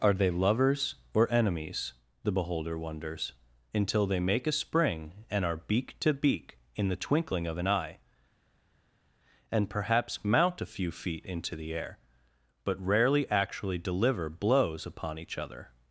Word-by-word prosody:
Are 105 -1 +7
they 95 -1 +3
lovers 130 +10 +3 0.2
or 115 +2 +5
enemies? 95 - +1 0.3
the 105 - +1
beholder 85 -3 -2
wonders, 80 0 -5 0.4
until 105 0 +2
they 95 -2 +1
make 100 +10 +1
a - - +3
spring 110 - 0
and 100 -3 +1
are 85 -1 -1
beak 105 +10 -2
to 155 - +4
beak 135 - 0 0.2
in 100 - 0
the 95 - 0
twinkling 140 - 0
of 80 +1 -4
an 90 - -1
eye, 90 -6 0 1.5
and 105 -3 +1
perhaps 115 +4 0
mount 170 - +4
a - - -2
few 95 -6 -4
feet 80 -3 -6
into 85 -2 -5
the 80 +1 -7
air, 80 - -5 0.7
but - - -1
rarely 120 +9 +4
actually 100 -2 0
deliver 90 +1 +1
blows 95 - +2
upon 80 -1 -7
each 80 - -8
other. - - -8
95 Hz, 155 wpm, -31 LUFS, 85-115 Hz, 1.5 s, Are